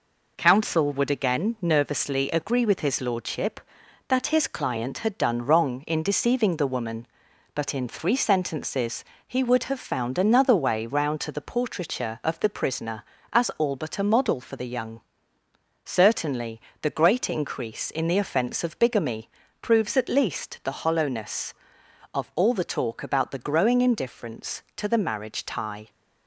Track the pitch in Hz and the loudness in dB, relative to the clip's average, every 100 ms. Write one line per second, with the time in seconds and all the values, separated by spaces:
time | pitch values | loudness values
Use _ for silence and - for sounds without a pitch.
0 | _ _ _ - 175 202 208 175 147 135 | _ _ _ 2 6 6 4 0 0 0
1 | 139 139 131 127 196 233 170 151 143 143 | 0 0 0 0 -2 -2 2 2 2 -2
2 | - 135 139 165 - 240 233 190 143 - | -2 -2 0 -2 0 0 2 2 0 -2
3 | 123 117 - - 196 - _ - - _ | -2 -4 -6 -4 -4 -6 _ -20 -20 _
4 | _ 254 - 311 302 - 139 113 120 - | _ -2 2 0 0 -2 -2 -2 -4 -2
5 | 220 - 127 120 120 165 143 127 - 160 | -4 0 0 0 4 4 4 -2 -2 -2
6 | 156 - 233 247 202 165 139 127 113 113 | 0 0 0 2 2 2 0 0 -4 -6
7 | 117 _ _ _ _ - 143 139 123 - | -10 _ _ _ _ -4 -4 -4 -4 -2
8 | 170 254 - 190 180 151 - 135 117 - | -2 0 2 0 0 -6 -4 -2 -2 -6
9 | - - _ 254 240 247 - 269 - 139 | -14 -20 _ -2 2 2 2 -8 -4 -2
10 | 123 135 208 240 269 196 135 110 113 143 | -2 2 4 6 6 4 4 0 0 0
11 | 147 156 - 143 - 240 247 - 170 - | 0 -2 -4 -6 -4 -4 -4 -6 -8 -6
12 | 113 113 - - 208 - 139 - 113 110 | -6 -2 -4 0 -2 0 -4 -2 -6 -8
13 | _ _ _ - 240 - 147 135 156 - | _ _ _ 0 0 -2 -2 -2 -6 -2
14 | 202 226 254 135 - 127 127 120 113 113 | 2 4 2 -2 -4 -8 -4 -4 -6 -12
15 | _ _ _ _ _ _ _ _ - - | _ _ _ _ _ _ _ _ -4 6
16 | 190 220 156 127 117 113 - _ 151 156 | 6 4 -4 -4 -6 -10 -18 _ -4 4
17 | 165 247 - 131 143 - 113 - - - | 4 4 -2 -2 -4 -4 -8 -8 -8 -2
18 | 165 185 196 131 123 - 165 - 233 208 | 0 0 0 -2 -2 -4 -6 0 2 2
19 | 147 110 - _ _ _ - 226 214 269 | 0 -4 -10 _ _ _ 2 2 4 0
20 | - 262 226 - - - - 135 165 165 | 2 2 2 -2 -12 -8 -6 -2 0 2
21 | 147 120 104 - - - _ _ _ _ | 0 -2 -6 -10 -10 -14 _ _ _ _
22 | - 143 127 - 208 220 170 - 120 - | -6 -6 -4 2 2 2 -2 0 -2 -4
23 | - 139 - 127 - 151 214 247 247 226 | -2 0 0 -4 0 2 4 4 2 0
24 | 131 - 117 113 - - _ - 208 226 | -4 -6 -12 -10 -12 -12 _ -8 0 0
25 | 160 107 107 - - - 107 104 110 _ | 0 -2 -6 -10 -8 -6 -6 -8 -14 _
26 | _ _ | _ _